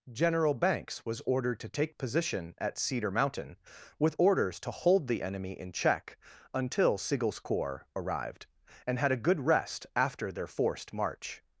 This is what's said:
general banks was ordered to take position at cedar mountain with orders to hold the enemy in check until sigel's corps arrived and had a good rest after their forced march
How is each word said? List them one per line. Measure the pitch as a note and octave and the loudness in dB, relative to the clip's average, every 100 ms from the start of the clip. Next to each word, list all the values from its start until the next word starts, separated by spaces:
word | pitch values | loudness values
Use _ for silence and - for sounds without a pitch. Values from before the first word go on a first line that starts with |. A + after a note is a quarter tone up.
| - | -14
general | A2+ E3 E3 D#3 | 0 2 4 2
banks | B2+ F#3 A#2+ - - | 4 2 0 -4 -8
was | - A2+ - | -4 -4 0
ordered | C3 B2 A#2 | 0 0 -2
to | A2 | -6
take | - D3+ - | -2 -2 -2
position | B2 C3 E3 G2+ E2 - | -2 -2 0 -4 -4 -4
at | G#2 - | -4 -4
cedar | - B2+ G2+ | -4 -2 0
mountain | G2+ C#3 - C#2+ - - - - _ | 0 0 -2 -10 -14 -20 -20 -20 _
with | D#3 - | 0 4
orders | F3+ E3 G2 - | 4 4 2 -2
to | - | -8
hold | - F3 F#3+ C3 | 0 4 4 4
the | A2+ | 0
enemy | F#2 G2 F#2+ | 0 -4 -6
in | - F#2 | -6 -8
check | - D#3+ E2+ - - - - - | 0 0 0 -4 -20 -20 -20 -6
until | C3 B2+ - E3+ G2+ | -4 -2 4 4 2
sigel's | - C3+ A#2 - | -2 0 0 -2
corps | - G2+ C#2+ C2+ - | -4 -2 -2 -6 -8
arrived | F#2+ F2+ D#2+ A1+ - - _ _ - - | -4 -2 -2 -4 -10 -18 _ _ -10 -4
and | B2+ | 0
had | C#3 | 2
a | B2+ | 2
good | B2 F3 | 2 2
rest | C3+ C#3 - - - | 4 2 2 -12 -4
after | A#2+ C3+ - G2+ | 0 0 -2 -6
their | F#2 F2 | -4 -6
forced | - A#2 D#2 - | 0 0 0 -8
march | G#2 G2 - - - _ _ | -2 -2 -4 -12 -14 _ _